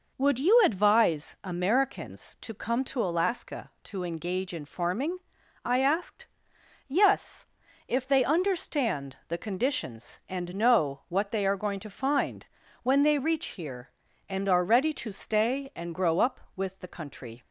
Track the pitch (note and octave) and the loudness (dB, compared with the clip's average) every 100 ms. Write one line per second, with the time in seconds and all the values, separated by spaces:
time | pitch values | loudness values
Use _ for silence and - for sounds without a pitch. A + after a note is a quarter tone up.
0 | _ - C#4 B3 D4+ A#4+ F#4 F#3+ G#3 A3 | _ 0 0 2 4 6 6 4 4 6
1 | G#3 D3+ - - F#3+ F3 F3+ B3 C4 - | 4 0 -8 -12 -6 -2 2 2 0 -6
2 | A#2 G2 - - - G#3 - A#3 C4 C4 | -10 -10 -16 -14 -12 -8 -2 -2 -2 -2
3 | F#3+ E3+ F3 A#3+ - B2 - _ - G3 | 0 2 0 -2 -8 -10 -10 _ -10 -6
4 | F3+ E3 F3 F#3 F#3 E3+ D3 - F3 G3 | -4 -4 -2 -4 -4 -8 -10 -4 -2 0
5 | D4+ F4+ _ _ _ _ - B3+ C4+ E4 | -4 -6 _ _ _ _ -2 0 2 0
6 | - _ - _ _ _ _ _ _ C#4+ | -4 _ -20 _ _ _ _ _ _ 4
7 | G4+ D#3+ - - - _ _ _ - B3 | 4 4 -4 -20 -20 _ _ _ -4 -4
8 | - C4+ A#3+ E4 F#4 F4+ - D4+ A#3+ D3 | 2 2 4 2 2 -2 -2 -2 0 -2
9 | C#3 - _ E3+ A3 F#3 C4 - C#3 A2+ | -6 -12 _ -4 -4 0 0 0 -6 -10
10 | - - _ F#3 F3 F#3+ A3+ A3+ C#3+ C#3 | -14 -20 _ -6 -4 2 4 4 2 -4
11 | _ F3 G#3 G#3+ G3 G3 G#3 G3 G3+ - | _ -2 0 0 0 0 -2 -4 -8 -4
12 | C4+ D4 D#3 G2+ - _ _ _ A#3+ C#4 | 0 0 0 -6 -16 _ _ _ 2 4
13 | D4 D4 C4+ D#4+ - - D#3 B2 B2+ _ | 4 2 0 -2 -4 -8 -8 -8 -12 _
14 | _ _ _ F#3+ G3 F3+ F3+ A#3+ D#4 D4+ | _ _ _ -4 2 2 4 2 2 -4
15 | A3 F#3+ - G#3+ A3+ C#4 C4+ - E3+ E3+ | -8 -10 -2 0 2 -2 -6 -8 -8 0
16 | F3+ E3 B3 - - - F#3+ _ F#3 - | 0 2 0 -2 -16 -6 -6 _ -14 -10
17 | D3 - A#2+ A#2 _ | -10 -10 -12 -12 _